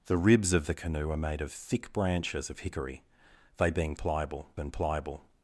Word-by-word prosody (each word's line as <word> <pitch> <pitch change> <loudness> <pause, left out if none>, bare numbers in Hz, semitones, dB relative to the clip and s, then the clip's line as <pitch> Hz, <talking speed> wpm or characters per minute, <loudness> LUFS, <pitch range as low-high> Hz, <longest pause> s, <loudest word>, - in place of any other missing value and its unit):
"The 90 - +3
ribs 105 +1 +7
of 85 -4 +4
the - - 0
canoe 80 -3 -3
are 75 - -2
made 75 -1 -2
of 75 - -5
thick - - -4
branches 90 -4 0
of - - -11
hickory, 65 0 -7 0.5
they 85 - +5
being 80 -3 -1
pliable 75 -2 -3
and 70 -1 -6
pliable. 75 -2 -3
80 Hz, 190 wpm, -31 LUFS, 75-90 Hz, 0.5 s, ribs